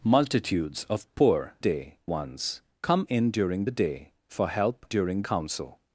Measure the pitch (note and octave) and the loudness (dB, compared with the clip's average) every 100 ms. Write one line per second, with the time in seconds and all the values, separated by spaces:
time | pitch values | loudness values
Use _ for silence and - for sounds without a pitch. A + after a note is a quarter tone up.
0 | A2+ C3 C#3+ A#2+ - F2+ D#2 C#2+ - G#2 | 6 4 4 0 0 -2 -2 -8 -4 -4
1 | - - C3+ D#2 C2+ _ G#2+ D2 C2+ _ | -4 4 4 4 -2 _ -2 -2 -6 _
2 | - D#2+ C#2 C2 - - _ _ - F3+ | -6 -6 -6 -8 -10 -10 _ _ 0 0
3 | - A#2+ A#2 G#2+ F#2 F#2 G2+ B2+ F2 C2+ | 2 0 2 2 0 0 -2 0 -2 -2
4 | - _ _ - F#2 G#2+ G#2 B2+ - G#2 | -14 _ _ -4 -2 0 -2 -4 -4 -2
5 | F2+ F#2+ G2+ F2+ D#2 - C2 - _ | -2 -2 -2 -4 -4 -8 -10 -14 _